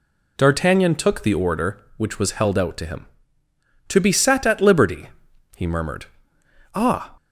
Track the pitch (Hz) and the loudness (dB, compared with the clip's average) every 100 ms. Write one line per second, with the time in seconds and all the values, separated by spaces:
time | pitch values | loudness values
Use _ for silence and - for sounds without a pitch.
0 | _ _ _ - 139 139 180 190 185 156 | _ _ _ 2 2 4 2 4 2 2
1 | 208 208 107 80 90 80 87 - _ - | -2 0 -2 0 -2 -2 -4 -6 _ -8
2 | 107 - 101 - 104 98 87 - 80 78 | -8 -4 -6 -2 -2 0 -4 -6 -12 -12
3 | - _ _ _ _ _ _ _ _ 196 | -16 _ _ _ _ _ _ _ _ 0
4 | 190 - - 269 226 214 196 175 98 78 | 2 0 0 0 0 2 4 6 4 0
5 | - - _ _ _ - 87 82 80 57 | -14 -20 _ _ _ -8 -4 -4 -6 -10
6 | - _ _ _ _ _ _ 190 240 180 | -16 _ _ _ _ _ _ -4 -2 -2
7 | - - _ | -8 -20 _